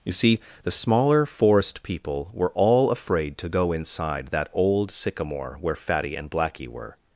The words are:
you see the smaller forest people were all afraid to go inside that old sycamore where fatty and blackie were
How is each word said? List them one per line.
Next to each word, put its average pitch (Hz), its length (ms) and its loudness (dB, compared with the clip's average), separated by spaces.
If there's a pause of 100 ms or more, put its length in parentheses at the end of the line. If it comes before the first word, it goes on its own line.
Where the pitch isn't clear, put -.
you - 80 -4
see 113 280 4 (240)
the 107 80 -4
smaller 139 540 2
forest 104 580 2
people 78 500 -6
were 90 220 -2
all 117 340 4
afraid 80 500 -2
to 85 100 -8
go 90 220 0
inside 80 600 -4
that 76 220 -2
old 98 380 2
sycamore 73 720 -6
where 82 140 -2
fatty 73 400 -4
and 73 140 -10
blackie 80 380 -4
were 58 300 -14 (180)